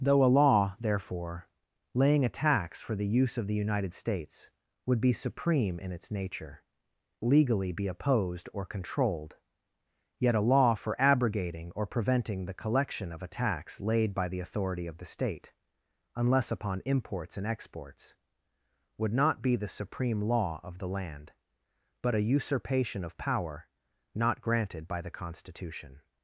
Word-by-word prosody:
Though 140 0 +6
a 125 - +7
law, 110 -9 +6
therefore, 90 -6 -3 0.5
laying 140 +2 +5
a - - +2
tax 115 - +1
for 110 - -4
the 105 0 -2
use 120 +4 +2
of 115 - -1
the 105 +1 -1
United 105 -3 -1
States 95 -7 -4 0.4
would 125 -2 +3
be 125 +2 +4
supreme 125 - 0
in 95 0 -7
its 85 - -7
nature, 95 -8 -6 0.6
legally 120 -8 +4
be 100 +3 -3
opposed 90 -3 0
or 100 -2 -5
controlled, 95 - -2 0.8
yet 125 -2 +3
a 110 - +3
law 125 +1 +6
for 110 +2 -4
abrogating 105 -11 +3
or 105 0 -1
preventing 115 -5 0
the 95 +1 -8
collection 110 -6 -1
of 80 - -11
a 90 - -7
tax 100 -5 -3
laid 110 -1 +1
by 90 -2 0
the 90 +1 -5
authority 90 -2 -3
of 80 0 -10
the - - -12
State, - - -4 0.6
(unless 125 +1 +3
upon 95 -3 -3
imports 115 -10 -2
and 100 - -4
exports), 115 -1 -7 0.8
would 110 0 -1
not 140 -1 +3
be 125 -1 +4
the 105 -2 -4
supreme 105 +2 -2
law 105 -8 +1
of 90 0 -12
the 90 - -5
land, 85 -6 -7 0.7
but 125 -2 +1
a 105 - +3
usurpation 130 - +1
of 85 - -9
power - - -3 0.4
not 115 +2 +1
granted 105 -9 -1
by 90 -1 -3
the 90 0 -9
Constitution. 80 -4 -9
105 Hz, 155 wpm, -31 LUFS, 90-125 Hz, 0.8 s, a